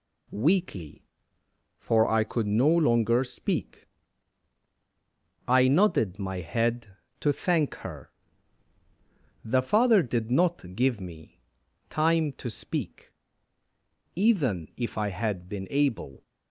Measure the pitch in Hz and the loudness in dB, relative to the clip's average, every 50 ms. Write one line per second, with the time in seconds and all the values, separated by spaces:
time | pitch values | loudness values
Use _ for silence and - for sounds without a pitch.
0 | _ _ _ _ _ _ 101 104 113 156 196 190 - - - 95 80 73 - - | _ _ _ _ _ _ -8 0 2 2 2 2 0 -6 -10 -10 -10 -10 -14 -18
1 | _ _ _ _ _ _ _ _ _ _ _ _ _ _ _ _ _ - 113 110 | _ _ _ _ _ _ _ _ _ _ _ _ _ _ _ _ _ 0 2 2
2 | 110 - 110 113 110 - - 120 107 104 104 110 131 151 165 170 160 123 117 120 | 2 2 2 0 0 0 -2 -2 0 0 0 2 2 2 2 2 2 2 2 2
3 | 110 110 117 123 131 - - - _ - 185 120 - _ - - _ _ _ _ | 2 2 0 0 0 -2 -8 -6 _ -2 -2 -2 -2 _ -20 -20 _ _ _ _
4 | _ _ _ _ _ _ _ _ _ _ _ _ _ _ _ _ _ _ _ _ | _ _ _ _ _ _ _ _ _ _ _ _ _ _ _ _ _ _ _ _
5 | _ _ _ _ _ _ _ _ _ - 123 131 131 127 139 165 208 208 160 147 | _ _ _ _ _ _ _ _ _ 0 2 4 4 4 4 4 2 2 2 0
6 | 113 95 90 - 95 95 95 92 90 - - 120 113 120 117 120 - 101 - _ | -2 -2 -4 -6 -4 -4 -4 -4 -6 -4 -2 0 0 0 0 -4 -12 -18 -20 _
7 | _ _ _ _ - 147 143 - - - 175 165 151 - - - - 180 156 143 | _ _ _ _ -2 -2 -2 0 -2 0 2 2 0 -2 -4 -10 -8 -8 -8 -8
8 | - _ _ _ _ _ _ _ _ _ _ _ _ _ _ _ _ _ _ _ | -14 _ _ _ _ _ _ _ _ _ _ _ _ _ _ _ _ _ _ _
9 | _ _ _ _ _ _ _ _ - 113 120 131 127 - - 214 247 247 233 196 | _ _ _ _ _ _ _ _ -6 0 0 0 0 2 2 2 4 6 4 4
10 | 147 117 - 117 110 110 123 151 185 170 - - - 90 92 107 123 131 117 98 | 4 2 -2 -2 0 2 2 2 2 2 0 -6 -14 -12 -2 0 0 0 0 -2
11 | 92 87 82 78 78 - _ _ _ _ _ _ _ _ _ _ _ _ - 156 | -8 -8 -8 -10 -14 -18 _ _ _ _ _ _ _ _ _ _ _ _ -4 0
12 | 156 165 170 165 160 147 - - - - - - - _ - 151 104 - _ - | 2 2 2 2 0 -2 -4 -6 -6 -6 -6 -6 -6 _ -2 -4 -4 -4 _ -20
13 | - _ _ _ _ _ _ _ _ _ _ _ _ _ _ _ _ _ _ _ | -20 _ _ _ _ _ _ _ _ _ _ _ _ _ _ _ _ _ _ _
14 | _ _ _ 175 202 226 220 180 151 117 95 87 80 - _ - 120 110 - 110 | _ _ _ 0 2 2 2 2 0 -2 -2 -2 -8 -12 _ -6 -6 -4 -2 -4
15 | 107 101 90 90 117 110 101 90 85 92 101 98 95 - 131 143 147 139 110 95 | -4 -4 -2 -2 -2 -2 -2 -4 -6 -8 -6 -6 -6 -4 0 0 0 0 0 -4
16 | 78 69 67 - _ _ _ _ _ _ | -10 -10 -12 -18 _ _ _ _ _ _